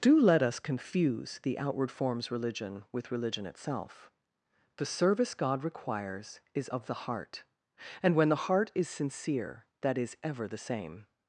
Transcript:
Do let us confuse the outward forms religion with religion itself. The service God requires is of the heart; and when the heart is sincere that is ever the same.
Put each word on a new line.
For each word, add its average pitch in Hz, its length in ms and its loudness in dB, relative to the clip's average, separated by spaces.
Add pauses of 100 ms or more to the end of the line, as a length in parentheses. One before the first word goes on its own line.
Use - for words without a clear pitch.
Do 302 180 8
let 175 220 8
us 123 180 0
confuse 135 840 -2
the - 160 -2
outward 135 320 -2
forms 120 400 -2
religion 110 600 -4
with 123 200 -6
religion 113 340 -4
itself. - 640 -8 (680)
The 147 80 -2
service - 500 2
God 135 280 -2
requires 104 760 -6 (160)
is 139 140 -4
of 127 180 -6
the - 180 -6
heart; - 400 -8 (580)
and 175 140 6
when 156 140 8
the 151 180 2
heart 196 260 4
is 180 140 0
sincere 135 760 -4 (160)
that 131 160 0
is 120 260 -4
ever 127 240 -4
the 107 80 -8
same. 104 500 -8 (220)